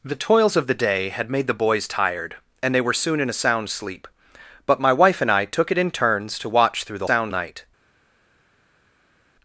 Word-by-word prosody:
The 145 +1 -7
toils 215 +6 +3
of 165 -4 +1
the 130 - 0
day 95 -5 -1
had 115 +3 -6
made 135 +1 -2
the 125 - -1
boys 110 -1 0
tired, 90 -3 -3 0.3
and 130 0 0
they 130 - +3
were 120 0 -1
soon 160 -2 +1
in 135 -3 -1
a 115 - -2
sound 115 -3 +1
sleep, 95 -1 -6 0.6
but 140 -2 +2
my 135 0 +4
wife 180 +7 +4
and - - 0
I 100 0 +3
took 165 +11 -2
it 190 - -1
in 180 0 +1
turns 110 -7 -1
to - - -8
watch 115 0 +2
through 105 -2 -11
the - - -6
sound 110 -4 0
night. 90 -4 -7
120 Hz, 210 wpm, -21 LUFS, 105-140 Hz, 0.6 s, my